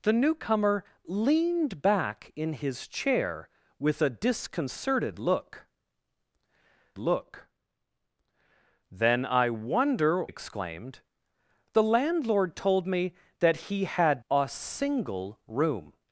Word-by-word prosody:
The 215 - +4
newcomer 220 - +2 0.2
leaned 300 - +1
back 190 - +1
in 155 +1 -3
his 140 -3 -5
chair - - -1 0.3
with 150 +3 0
a 150 - +5
disconcerted 195 - -2
look - - -2 1.3
look. - - -3 1.4
"Then 115 +6 +3
I 125 -2 +3
wonder 170 - +2
exclaimed, 100 +6 -9 0.7
"the 220 - +6
landlord 230 - +2
told 190 -1 +1
me 180 -1 -1 0.3
that 165 +2 +3
he 200 -1 -1
had 155 -10 +2
a 140 -1 +3
single 180 - -4
room." 115 - -1
175 Hz, 95 wpm, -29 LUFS, -, 1.4 s, the